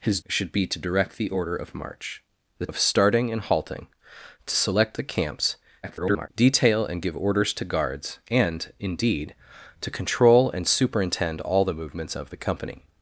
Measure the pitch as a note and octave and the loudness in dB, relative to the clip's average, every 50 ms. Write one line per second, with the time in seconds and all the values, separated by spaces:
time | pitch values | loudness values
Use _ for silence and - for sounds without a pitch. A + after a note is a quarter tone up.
0 | - A2+ G2+ F#2 - - - - G2 F2 - G#2 F#2+ F2+ - E2 D2 F2+ F2+ G2 | 0 0 -2 -2 -4 -4 -4 -4 -4 -2 0 -2 0 0 -4 -6 -4 0 2 2
1 | F#2+ - - - A2 F#2 F#2+ F#2 F2 E2 F2 - - - - D2+ - - - _ | 0 0 -2 -6 -4 -2 -2 -4 -2 -2 -4 -6 -6 -8 -8 -10 -10 -10 -10 _
2 | - - - - _ _ _ _ _ _ _ _ A2 - - - - - - A2 | -12 -12 -12 -12 _ _ _ _ _ _ _ _ -8 -8 -4 -2 -2 2 4 4
3 | G2+ G#2 G2 A#2 B2+ A#2 A2+ A2+ G2 - F2+ D#2+ - - - - - _ _ _ | 4 6 4 2 0 0 -4 -6 0 0 0 0 0 -4 -10 -12 -12 _ _ _
4 | _ - - - - - - _ _ - - - - A2 F#2+ G#2 A2 - - - | _ -20 -20 -20 -20 -20 -20 _ _ -6 -4 -2 0 2 2 2 2 2 -2 -8
5 | C#3+ - - - E2 D2 - - - - - _ _ _ _ _ - - - - | -8 -4 -2 -2 -2 -2 -4 -4 -4 -4 -4 _ _ _ _ _ -14 -12 -8 -4
6 | F2+ F#2 G2+ - - - _ - A#2 C3 C#3 - C#3 A#2 G#2+ A2 A2 - F2 F2 | 0 0 0 0 -2 -8 _ 4 4 4 4 4 4 4 4 4 0 -2 -4 -2
7 | - F2+ D#2 D2+ F2 G2+ G2 G2+ G#2 - - - - F2+ F2 D#2+ D2+ B1+ C#2 D2 | -4 -4 -4 0 0 2 2 2 2 0 -2 -6 -6 -2 0 0 0 -2 -4 -6
8 | - - - - _ - A#2 B2+ G#2+ E2+ D#2+ D#2+ - - - _ G2+ G2 F2+ D#2+ | -10 -12 -14 -14 _ 0 2 2 2 2 0 -6 -10 -12 -12 _ -6 -6 -2 0
9 | A2+ A#2+ F#2+ D2 D2 D2+ - _ - - - - - - _ _ - - - - | 0 0 0 0 -4 -8 -12 _ -20 -20 -20 -20 -20 -20 _ _ -10 -8 -6 -6
10 | F#2 - - - B2 A#2 A#2 B2 C3 - - F2 F2+ - - - C3 B2 - A2 | -4 -4 2 6 8 8 8 8 6 4 -2 -2 -2 0 2 2 0 0 2 0
11 | F#2+ F2 - - F2 E2 D#2+ D#2 - - F2+ F#2+ G2 F#2 E2 D#2+ D#2+ D2 - E2+ | 0 0 0 -2 -2 -2 -2 -6 -4 2 2 4 4 2 0 -4 -6 -8 -6 -8
12 | D#2+ D2+ - C#2+ C2+ - - - - G#2 F2+ - C#2 - - - _ _ _ _ | -8 -8 -8 -10 -10 -10 -12 -6 -4 -4 -4 -4 -6 -10 -10 -14 _ _ _ _